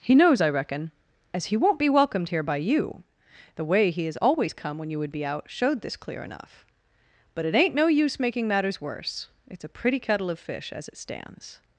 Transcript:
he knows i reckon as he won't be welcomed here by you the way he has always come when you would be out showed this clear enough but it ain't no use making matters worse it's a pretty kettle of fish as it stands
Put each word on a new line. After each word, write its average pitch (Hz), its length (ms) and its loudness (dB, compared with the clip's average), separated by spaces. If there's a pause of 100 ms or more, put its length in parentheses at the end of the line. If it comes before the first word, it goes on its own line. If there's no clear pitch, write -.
he 254 140 4
knows 302 260 8
i 160 80 4
reckon 147 420 -4 (420)
as 180 120 -4
he 214 120 0
won't 392 220 4
be 302 80 2
welcomed 277 420 2
here 160 140 -2
by 147 140 -2
you 202 480 -2 (520)
the 165 80 -6
way 190 260 4
he 165 160 -4
has 156 100 -6
always 262 380 2
come 151 240 -8
when 156 120 -8
you 151 80 -4
would 151 140 -4
be 147 120 -6
out 143 220 -6
showed 262 360 -2
this - 160 -10
clear - 260 -10
enough - 400 -16 (720)
but 160 120 -2
it 160 80 0
ain't 302 200 4
no 302 120 4
use 302 320 2
making 240 300 -2
matters 196 320 0
worse - 480 -10 (220)
it's - 140 -14
a 156 40 -12
pretty 254 320 -2
kettle 196 300 -2
of 165 100 -6
fish - 340 -10
as - 140 -10
it - 80 -20
stands - 640 -14 (180)